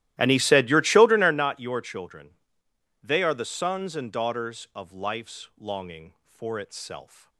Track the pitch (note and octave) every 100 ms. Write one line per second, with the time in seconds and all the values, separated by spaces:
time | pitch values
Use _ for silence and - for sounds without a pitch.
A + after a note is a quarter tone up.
0 | _ - B2 C3 - C#3+ A#2+ D3+ D3 G#3
1 | A3+ A3 F3+ D3 C#3+ - A#2+ B2 - G#2
2 | F2 D#2+ C#2+ _ _ _ _ _ _ _
3 | G#2+ D#3+ F3 C3 A2+ - F3 F#3+ F#3+ D#3
4 | A#2+ A2+ A#2 A#2 A#2 A2+ - G#2 F2+ F#2+
5 | G2+ A2 A2+ - - _ G#2 G2 F#2 D#2+
6 | E2 _ _ _ A2+ A2 G2 - - D2+
7 | C2+ _ _